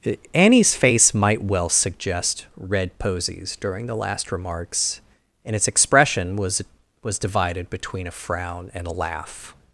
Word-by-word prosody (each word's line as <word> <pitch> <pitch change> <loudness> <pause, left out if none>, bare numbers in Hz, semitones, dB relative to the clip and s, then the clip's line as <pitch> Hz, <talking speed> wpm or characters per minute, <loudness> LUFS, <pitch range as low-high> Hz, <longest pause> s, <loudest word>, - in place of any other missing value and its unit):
Annie's 215 +6 +7
face 120 -4 +6
might 105 0 +1
well 95 -4 -2
suggest - - 0
"red 95 -1 -5
posies" 95 0 -5
during 100 +4 -7
the 115 - -7
last 100 -2 -5
remarks, 85 -2 -3 0.4
and 110 - -7
its 105 -2 +2
expression 100 -10 +4
was 95 -2 -2 0.4
was 100 -3 -4
divided 90 -3 -4
between 95 -1 -9
a 85 - -10
frown 90 +1 -8
and 90 -2 -10
a 85 - -8
laugh. 80 -1 -9
95 Hz, 140 wpm, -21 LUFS, 90-105 Hz, 0.4 s, Annie's